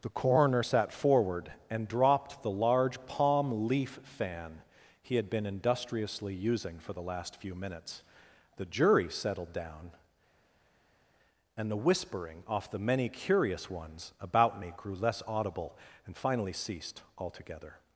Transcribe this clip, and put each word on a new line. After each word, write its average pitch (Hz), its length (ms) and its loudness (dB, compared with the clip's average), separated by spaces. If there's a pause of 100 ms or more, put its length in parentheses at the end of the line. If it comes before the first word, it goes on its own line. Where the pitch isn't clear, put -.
The 113 80 -6
Coroner 131 540 4
sat 113 320 2
forward 95 580 4 (180)
and 110 180 -4
dropped 127 540 2
the 110 80 -4
large 123 560 2
palm 143 600 2
leaf 135 360 -2
fan 85 580 -8 (400)
he 127 140 -4
had 104 140 0
been 107 160 -2
industriously 104 880 -2
using 95 460 -2
for 95 140 -10
the 87 80 -8
last 90 400 -8
few 95 140 -8
minutes, 90 480 -10 (540)
the 95 80 -6
jury 113 440 4
settled 90 420 -4
down, 82 400 -8 (1600)
and 107 140 -4
the 107 60 0
whispering 101 720 -2
off 104 240 -2
the 98 80 -4
many 123 280 2
curious 117 640 0
ones 82 520 -12
about 104 400 4
me 87 160 -8
grew 98 180 -8
less 110 320 0
audible 104 500 -4 (280)
and 90 100 -12
finally 117 380 -2
ceased - 480 -8 (160)
altogether. 80 640 -12 (180)